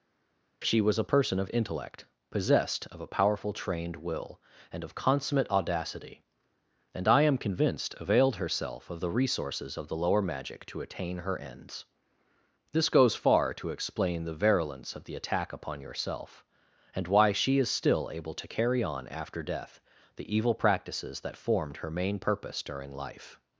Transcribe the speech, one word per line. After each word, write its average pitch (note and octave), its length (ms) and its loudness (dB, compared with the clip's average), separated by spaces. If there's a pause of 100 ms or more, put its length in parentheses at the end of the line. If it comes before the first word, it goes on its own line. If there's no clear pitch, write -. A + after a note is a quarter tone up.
(640)
She A2+ 180 2
was G2+ 160 4
a A2 80 0
person C3 360 4
of G2 160 0
intellect, E2+ 500 -2 (240)
possessed G#2 640 2
of E2 100 -12
a E2 60 -6
powerful, G#2 480 0
trained E2+ 420 -4
will, D#2+ 420 -6 (320)
and E2+ 140 -6
of D#2 100 -12
consummate C#3 540 0
audacity, E2+ 720 -2 (720)
and F#2 160 0
I C3 140 8
am D3 160 4
convinced - 600 -2
availed A2 380 4
herself C#2+ 540 -6
of E2 100 -8
the F2 80 -2
resources D#2 680 -2
of D2+ 100 -8
the E2 80 -4
lower F2 240 2
magic C#2 460 -6
to D#2 160 -8
attain F2+ 360 -6
her F2+ 220 -4
ends. - 460 -14 (840)
This D#3 180 2
goes B2+ 240 8
far D#2+ 400 4
to E2+ 160 -6
explain E2+ 540 -2
the D#2+ 120 -4
virulence D#2+ 580 0
of E2 100 -12
the D#2 100 -8
attack F2 360 -2
upon D2 300 -8
yourself, - 640 -8 (500)
and F2 120 -2
why G#2 260 6
she C3+ 240 0
is B2+ 140 2
still E2 420 2
able D#2+ 220 -8
to - 120 -12
carry A#2+ 360 0
on C2+ 260 -4
after D#2 340 -6
death D2 380 -6 (360)
the G#2+ 200 -4
evil A2+ 160 2
practices F2+ 680 0
that C#2+ 160 -8
formed D#2+ 420 0
her D#2+ 120 -6
main F#2 280 0
purpose - 420 -2
during C#2 320 -8
life." - 480 -12 (180)